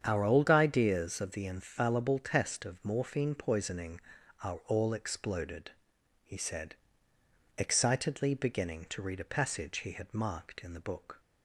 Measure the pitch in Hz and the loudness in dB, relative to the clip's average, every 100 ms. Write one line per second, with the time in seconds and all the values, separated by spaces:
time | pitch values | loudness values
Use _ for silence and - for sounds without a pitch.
0 | - 107 101 131 147 156 156 131 110 92 | 2 2 6 6 8 6 8 6 4 4
1 | 85 - 95 101 95 92 - - 120 120 | 0 -4 -6 -4 -6 -6 -8 -2 2 2
2 | 123 135 - 147 - - 95 90 101 110 | 2 -2 2 0 0 -6 -10 -8 -2 -2
3 | 127 147 147 143 - 107 - 90 82 85 | -2 -2 -2 -2 2 2 0 -6 -8 -12
4 | - - - _ 101 85 - 110 110 110 | -16 -20 -20 _ -6 -6 0 2 2 -2
5 | - - 107 90 78 80 - - _ _ | -6 -6 -4 -4 -4 -8 -12 -20 _ _
6 | _ _ _ 101 - 82 78 - _ _ | _ _ _ -8 -6 -6 -8 -14 _ _
7 | _ _ _ _ _ - 98 - 120 131 | _ _ _ _ _ -6 0 4 4 2
8 | - 139 143 135 123 107 87 82 87 - | 0 0 0 2 0 0 -4 -6 -8 -6
9 | 95 92 82 - 135 - 78 - 98 87 | -6 -6 -4 -2 -2 -2 -6 -8 -8 -10
10 | 95 107 110 82 - - 87 85 104 90 | -6 -2 -2 -2 -10 -16 -12 -8 -8 -8
11 | - - _ _ | -10 -20 _ _